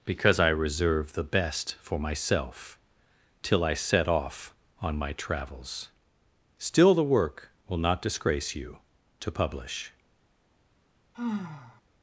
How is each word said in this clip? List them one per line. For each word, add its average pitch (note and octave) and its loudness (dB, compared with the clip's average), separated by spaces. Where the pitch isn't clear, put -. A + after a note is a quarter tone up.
because F#2+ 4
I E2 6
reserve D#2 0
the E2+ -4
best D#2+ -2
for - -6
myself D2+ -4
till F2+ 2
I D#2 2
set D#2+ 2
off D#2 -2
on D#2+ -2
my D2 -4
travels; C#2 -8
still F3+ 6
the E3 2
work A#2+ 0
will F#2 -2
not E2+ 2
disgrace - -2
you C2 -10
to - -6
publish. - -6